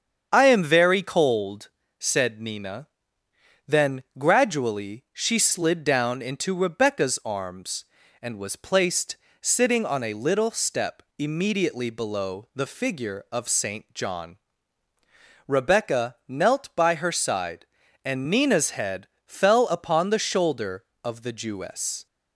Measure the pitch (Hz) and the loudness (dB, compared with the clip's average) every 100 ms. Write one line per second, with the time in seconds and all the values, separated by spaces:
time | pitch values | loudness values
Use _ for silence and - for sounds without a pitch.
0 | _ _ _ 220 269 226 151 165 180 190 | _ _ _ 6 8 6 6 6 6 4
1 | 175 180 143 113 98 104 - _ _ _ | 0 2 4 2 0 -8 -16 _ _ _
2 | - 147 120 107 113 107 98 107 151 _ | -2 2 0 -2 -10 -8 -8 -10 -14 _
3 | _ _ _ _ _ _ - 151 143 131 | _ _ _ _ _ _ 0 2 2 -2
4 | - 131 143 214 254 151 117 104 101 110 | -12 -2 4 4 4 0 -2 -4 -8 -12
5 | _ - - 226 - - 160 170 147 131 | _ -6 -2 0 0 2 0 0 2 2
6 | 120 127 123 139 - 180 185 151 269 269 | 0 -4 -8 -6 -4 -2 -2 2 2 2
7 | 139 - 113 101 95 92 92 - - _ | -2 -2 -4 -6 -6 -10 -10 -10 -12 _
8 | _ _ 120 107 98 - - 190 180 - | _ _ -12 -8 -8 -10 0 2 2 -2
9 | - - _ _ - - 247 240 170 135 | -6 -12 _ _ -2 2 2 2 0 -2
10 | 113 107 135 196 226 - - 131 98 - | -4 -2 0 0 0 -2 -4 -2 -4 -6
11 | _ - 147 156 202 202 170 120 120 113 | _ -8 -6 -2 -2 0 -2 -2 -6 -6
12 | 110 104 95 95 113 123 139 - 254 165 | -6 -4 -4 -8 -12 -8 -8 -4 -6 -4
13 | 110 98 - 120 117 - 113 107 _ - | -6 -8 -6 -6 -2 -4 -2 -8 _ -8
14 | 107 90 85 92 _ _ _ _ _ _ | -6 -6 -10 -18 _ _ _ _ _ _
15 | _ _ - _ - 135 123 202 214 131 | _ _ -20 _ -2 -2 4 2 2 -2
16 | 117 _ - 135 202 277 - - 165 165 | -2 _ -12 0 2 2 -2 0 2 2
17 | 170 - - 98 87 85 _ _ _ _ | -2 -2 -2 -2 -4 -10 _ _ _ _
18 | 131 131 139 220 285 185 - - 101 95 | -6 -4 0 0 4 2 0 -4 -6 -6
19 | - _ _ - 190 233 240 170 - 160 | -12 _ _ 2 4 4 4 -2 0 0
20 | 190 214 - 196 170 123 101 95 _ _ | 2 -2 0 0 0 0 -6 -8 _ _
21 | 117 113 120 113 110 98 90 - - - | -8 -6 -8 -6 -8 -6 -8 -8 -8 -8
22 | - _ _ | -14 _ _